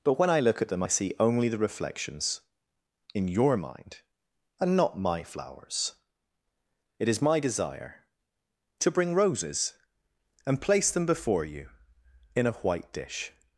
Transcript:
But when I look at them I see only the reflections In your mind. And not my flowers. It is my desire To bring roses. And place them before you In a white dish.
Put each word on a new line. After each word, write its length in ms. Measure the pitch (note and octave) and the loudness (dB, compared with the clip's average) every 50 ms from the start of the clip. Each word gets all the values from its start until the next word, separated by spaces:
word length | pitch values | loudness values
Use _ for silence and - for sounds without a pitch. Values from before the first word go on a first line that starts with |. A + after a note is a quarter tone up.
| _ | _
But 140 | D3 C3 | 2 4
when 120 | - F3+ F3+ | 4 4 4
I 100 | E3 D#3 | 4 4
look 220 | B2+ A#2 A2 - | 4 4 4 2
at 80 | A2 - | -2 -2
them 140 | F#2 F2+ | 0 -2
I 60 | F2+ | 0
see 280 | F2+ - - G2+ F#2 - - | 0 0 0 0 -2 2 2
only 300 | A2 A#2 A#2 A#2+ A#2+ A#2+ | 4 4 4 2 2 0
the 160 | A2+ G#2+ G#2+ | 0 0 -2
reflections 760 | G#2 - - F2 - - - - - D2+ D2+ - - - - _ _ _ _ _ _ _ _ _ _ _ _ _ - _ | -2 -2 -4 -6 -6 -4 -8 -10 -10 -6 -6 -4 -4 -4 -6 _ _ _ _ _ _ _ _ _ _ _ _ _ -6 _
In 120 | G2+ F#2+ | -2 -2
your 300 | F#2 F2+ G#2 C3 C#3+ C3 | 0 2 2 4 4 2
mind. 440 | G2+ D#2 B1+ - - - - - - _ _ _ _ _ _ _ _ _ _ _ _ | 0 -2 -8 -12 -16 -20 -20 -20 -20 _ _ _ _ _ _ _ _ _ _ _ _
And 160 | F#3 F3+ F#3 | 0 2 4
not 220 | F#3 E3 - - G2+ | 2 2 2 0 -2
my 240 | F#2+ F2+ E2+ E2+ | 0 0 0 -2
flowers. 720 | D#2 - - D2+ C2 C2 C2+ C#2 - - - - - - - _ _ _ _ _ _ _ _ _ _ _ _ _ _ _ _ _ _ _ _ _ | -4 -8 -12 -12 -12 -12 -14 -18 -14 -10 -6 -6 -6 -6 -8 _ _ _ _ _ _ _ _ _ _ _ _ _ _ _ _ _ _ _ _ _
It 100 | A2+ A2+ | 0 0
is 120 | A2+ G#2 | 2 2
my 180 | C#3 D3+ D#3+ D#3 | 2 2 2 2
desire 680 | C#3+ C3 G#2+ - F2+ D2+ C2+ C2 - B1 - - _ _ _ _ _ _ _ _ _ _ _ _ _ _ _ _ | 0 -2 -2 -2 -4 -4 -6 -10 -14 -16 -16 -20 _ _ _ _ _ _ _ _ _ _ _ _ _ _ _ _
To 100 | - F3+ | -2 0
bring 240 | - F3+ F3 F3 E3+ | 2 2 0 2 2
roses. 600 | F#3 G#3 F#3+ C#3 G2+ F2 D2+ C#2+ - - - - _ _ _ _ _ _ _ _ _ _ _ _ _ _ | 2 4 2 2 0 -4 -6 -4 -4 -6 -6 -8 _ _ _ _ _ _ _ _ _ _ _ _ _ _
And 160 | C#3 C#3 C#3 | -2 -2 0
place 300 | - - G3+ G3+ - - | 2 2 2 2 2 0
them 140 | - F3+ F3 | 0 0 0
before 400 | E3 D#3+ - - A#2+ G2+ E2+ D#2 | 0 0 0 0 0 0 0 0
you 240 | D#2 D2 C#2+ C#2 - - _ - _ _ _ _ - _ - - _ _ | -4 -8 -12 -14 -14 -20 _ -20 _ _ _ _ -20 _ -20 -20 _ _
In 120 | B2+ A#2+ | 0 0
a 120 | A#2+ A2 - | 0 0 0
white 340 | - F#2+ F2 E2 - _ | 0 0 0 0 -4 _
dish. 400 | - D#2 C2 - - - - - - _ _ _ _ | -10 -10 -10 -8 -10 -10 -10 -12 -14 _ _ _ _